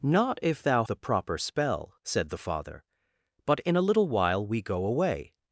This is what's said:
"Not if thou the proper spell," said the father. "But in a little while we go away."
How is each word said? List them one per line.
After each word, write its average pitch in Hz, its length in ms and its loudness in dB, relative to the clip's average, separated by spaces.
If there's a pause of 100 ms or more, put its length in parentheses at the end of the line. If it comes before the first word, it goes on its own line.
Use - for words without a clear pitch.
"Not 185 400 2
if 160 220 -2
thou 123 240 4
the 104 80 -2
proper 95 420 -2
spell," 113 680 -4
said 82 260 -2
the 85 80 -6
father. 76 460 -6 (640)
"But 147 160 2
in 170 140 0
a 180 60 4
little 208 260 2
while 98 380 2
we 110 160 -2
go 92 240 -2
away." 117 480 -2 (200)